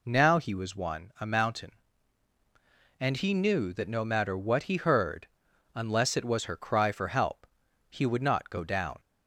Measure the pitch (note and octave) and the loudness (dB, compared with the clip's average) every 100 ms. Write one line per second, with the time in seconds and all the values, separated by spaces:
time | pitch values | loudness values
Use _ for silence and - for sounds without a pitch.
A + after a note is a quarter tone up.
0 | - B2 D3+ E3+ - F#2+ F#2 G2 F2 D#2 | 0 4 6 4 0 -6 -6 -6 -6 -6
1 | F#2+ - G#2+ A2 A2+ A2+ F#2+ _ _ _ | -10 -10 -2 0 0 -4 -16 _ _ _
2 | _ _ _ _ _ _ _ _ _ _ | _ _ _ _ _ _ _ _ _ _
3 | C3 C3+ F#3+ G3 G3+ F#3+ F#2+ F#2 G2+ A2+ | -2 0 0 2 2 2 0 -4 -4 -2
4 | A2 A2 G2+ F#2+ G2+ B2+ - F#3 E3 B2+ | 0 0 0 -2 0 0 0 0 4 4
5 | F2 E2 - _ _ _ _ A2+ A2+ A2 | 2 -6 -14 _ _ _ _ -8 0 2
6 | B2+ - A#2+ A2+ - E2+ - A2 G#2+ - | 2 0 0 -2 -2 -8 0 2 2 0
7 | F#2 C3 G2 - _ _ _ _ _ - | -2 0 -2 -4 _ _ _ _ _ -2
8 | C3 A#2+ C#3 G#2+ - F2+ E2+ G2 E2 B1+ | 0 0 0 -2 -2 -8 -2 -2 -2 -8
9 | _ _ | _ _